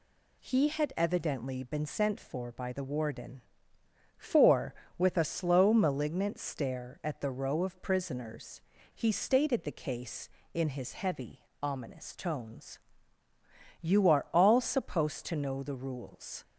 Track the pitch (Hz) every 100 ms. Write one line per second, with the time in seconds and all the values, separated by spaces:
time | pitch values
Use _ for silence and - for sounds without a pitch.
0 | _ _ _ _ - 254 294 - 302 -
1 | 165 175 156 135 135 131 127 147 151 -
2 | 214 208 - 131 120 - 123 127 135 147
3 | 156 127 117 127 _ _ _ _ _ _
4 | _ _ - 311 214 131 131 - - -
5 | 180 170 156 - 175 175 196 226 165 139
6 | 147 170 202 - - - 135 127 123 -
7 | 151 - 139 127 135 156 185 - - 185
8 | - 127 123 - - - _ _ - -
9 | 226 - - 269 294 214 - - - 123
10 | 120 - - - _ 165 160 135 127 -
11 | 190 156 123 - _ _ 143 135 120 -
12 | - - 180 147 113 113 - - _ -
13 | _ _ _ _ _ - - - 160 202
14 | 185 147 - 170 196 240 - 269 - 175
15 | 151 - - 156 143 135 139 131 135 123
16 | 104 - - - -